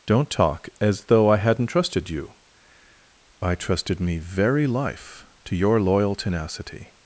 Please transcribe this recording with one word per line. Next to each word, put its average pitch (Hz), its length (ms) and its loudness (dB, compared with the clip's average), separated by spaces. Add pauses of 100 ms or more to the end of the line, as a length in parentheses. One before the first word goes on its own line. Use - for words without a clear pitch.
Don't 131 240 2
talk 76 360 0 (120)
as 104 260 0
though 110 240 6
I 107 80 6
hadn't 113 300 0
trusted 170 420 -2
you! 76 240 -8 (1040)
I 90 140 -2
trusted 90 460 -4
me 87 180 -2
very 98 480 0
life 127 600 -6 (180)
to - 100 -4
your 104 240 2
loyal 101 360 2
tenacity. - 760 -8 (120)